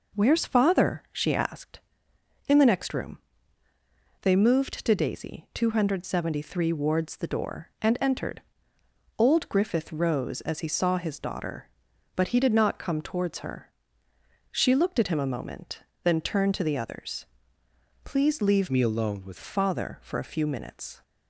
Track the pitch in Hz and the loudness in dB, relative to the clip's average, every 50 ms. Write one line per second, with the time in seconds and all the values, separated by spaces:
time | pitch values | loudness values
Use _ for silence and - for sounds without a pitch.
0 | _ _ _ 202 202 247 311 330 - - - 240 254 311 370 285 185 123 - 156 | _ _ _ 2 4 4 4 4 0 2 2 4 4 6 6 4 4 2 0 -4
1 | _ _ _ - - 160 131 - 117 - - - - _ - - _ _ _ _ | _ _ _ -4 -2 0 0 0 0 -2 -6 -10 -16 _ -20 -20 _ _ _ _
2 | _ _ _ _ _ _ _ _ _ - 285 285 285 247 190 - - - - 135 | _ _ _ _ _ _ _ _ _ 4 6 6 6 6 4 2 -2 -6 -6 -6
3 | - - - - _ _ _ _ _ _ _ _ _ _ _ _ _ _ _ _ | -6 -6 -12 -16 _ _ _ _ _ _ _ _ _ _ _ _ _ _ _ _
4 | _ _ _ _ - 196 185 190 208 233 254 269 277 - - - - - 214 165 | _ _ _ _ 0 2 4 6 6 4 4 4 2 -2 -6 -4 0 0 2 2
5 | 160 123 - - - - - - - _ _ - 233 226 220 226 202 196 202 180 | 2 -2 -2 -6 -10 -12 -12 -14 -16 _ _ -2 -2 0 2 2 0 0 0 -4
6 | - - - 175 160 170 151 147 151 - - 175 170 165 165 147 143 151 156 165 | -4 -2 -2 -2 0 0 -2 -4 -6 -6 -4 -2 0 0 0 0 0 0 0 0
7 | 160 - - _ - 160 - - - - - - 160 _ _ _ - 220 240 - | -2 -4 -8 _ -6 -4 -4 -4 -4 -6 -8 -12 -14 _ _ _ 0 0 0 2
8 | 262 269 262 - - - - - _ _ _ _ _ _ _ _ _ _ _ _ | 0 -2 0 -2 -4 -8 -8 -10 _ _ _ _ _ _ _ _ _ _ _ _
9 | _ _ _ - 226 262 311 339 - _ - 196 214 - - 160 - - 160 151 | _ _ _ 2 4 4 4 2 0 _ 0 0 0 2 -2 -4 -4 -4 -4 -2
10 | 170 170 160 139 123 - - - - 165 156 - - 151 - - 226 180 185 180 | 0 0 2 0 -2 -4 -6 -6 -4 -6 -4 -4 -4 -6 -2 0 0 0 0 0
11 | 160 160 143 - - 131 - - - - - - - _ _ _ _ _ _ _ | -2 -6 -8 -6 -8 -8 -6 -6 -8 -8 -8 -10 -16 _ _ _ _ _ _ _
12 | _ _ _ - 185 - - 247 262 254 214 220 220 202 - _ - - 160 156 | _ _ _ -2 0 2 2 2 2 4 4 4 2 2 0 _ -4 -4 -4 -4
13 | 151 - - 180 180 170 - - - - - - - _ _ _ _ _ _ _ | -4 -4 -4 -4 -4 -4 -6 -8 -10 -10 -10 -12 -14 _ _ _ _ _ _ _
14 | _ _ _ _ _ _ _ _ _ _ - - - 254 254 269 339 359 _ - | _ _ _ _ _ _ _ _ _ _ -4 0 2 2 4 4 2 0 _ 0
15 | 208 - 170 151 139 135 127 120 - - - - - _ - - _ _ _ _ | 0 0 0 -2 0 -2 -4 -4 -6 -8 -10 -12 -12 _ -16 -18 _ _ _ _
16 | _ 175 165 160 - - - 202 196 196 196 - 180 156 147 131 117 - - - | _ 2 2 2 -2 -2 0 0 2 2 0 0 -2 -2 0 -2 -4 -6 -10 -12
17 | _ - - - - _ _ _ _ _ _ _ _ _ _ _ _ _ _ _ | _ -12 -12 -12 -14 _ _ _ _ _ _ _ _ _ _ _ _ _ _ _
18 | _ - - 269 277 302 294 - 208 196 202 196 190 175 131 127 123 113 107 117 | _ -4 0 2 2 2 2 2 2 4 4 4 2 2 2 2 2 2 2 0
19 | 110 107 104 98 92 95 92 - - - - 196 196 196 170 127 90 - - - | -2 -2 -2 -6 -8 -12 -14 -14 -16 -6 -2 0 0 0 0 -2 -4 -6 -8 -12
20 | - - - 131 131 - - 160 151 151 143 - - - _ - - - - - | -12 -6 -6 -6 -6 -4 -4 -2 -2 -2 -2 -6 -8 -12 _ -14 -16 -16 -16 -20
21 | _ _ _ _ _ | _ _ _ _ _